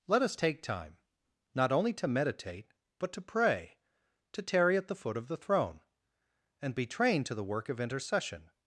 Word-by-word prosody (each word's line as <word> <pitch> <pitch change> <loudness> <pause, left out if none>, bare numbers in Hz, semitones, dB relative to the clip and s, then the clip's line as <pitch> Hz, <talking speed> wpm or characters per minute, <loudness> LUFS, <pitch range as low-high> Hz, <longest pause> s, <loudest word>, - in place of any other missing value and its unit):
Let 225 +7 +5
us 250 - +1
take 160 -2 0
time, 85 - -6 0.6
not 130 0 +4
only 195 - +4
to - - -2
meditate, 120 -7 -2 0.3
but 185 0 -3
to 205 - -8
pray, 225 +4 +1 0.5
to 210 - -6
tarry 180 -1 +5
at 190 -1 0
the 200 - -5
foot 115 - -5
of 115 +2 -7
the 165 - -3
throne, 160 - +1 0.8
and 135 -3 -3
be 125 0 -1
trained 210 - +3
to 120 - -4
the 105 -3 -5
work 105 +3 -4
of 130 -4 -4
intercession. 120 - -2
135 Hz, 185 wpm, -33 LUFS, 115-190 Hz, 0.8 s, Let